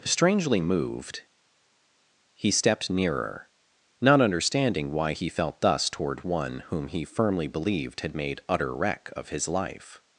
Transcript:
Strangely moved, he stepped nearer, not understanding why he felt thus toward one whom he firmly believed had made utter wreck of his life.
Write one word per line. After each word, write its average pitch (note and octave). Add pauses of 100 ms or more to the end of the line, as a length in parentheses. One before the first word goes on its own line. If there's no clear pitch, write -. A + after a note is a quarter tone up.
Strangely E3
moved, C#2+ (1120)
he -
stepped -
nearer, D2 (520)
not C#3
understanding F#2
why D#2
he D#2+
felt D#2
thus F2
toward C#2
one C#2+
whom D2
he E2
firmly F#2+
believed D#2+
had D#2
made C#2+
utter D2
wreck E2
of -
his D2+
life. - (180)